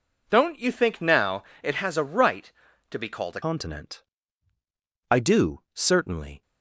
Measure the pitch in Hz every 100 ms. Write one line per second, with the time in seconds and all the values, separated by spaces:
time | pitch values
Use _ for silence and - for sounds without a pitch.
0 | _ _ _ 220 330 302 247 - 233 -
1 | 165 151 101 98 - - - 139 190 160
2 | 139 202 208 98 - _ _ _ _ 127
3 | 110 - 90 92 160 160 85 76 82 -
4 | _ _ _ _ _ _ _ _ _ _
5 | _ 123 120 226 85 71 _ - - 180
6 | 165 82 71 71 _ _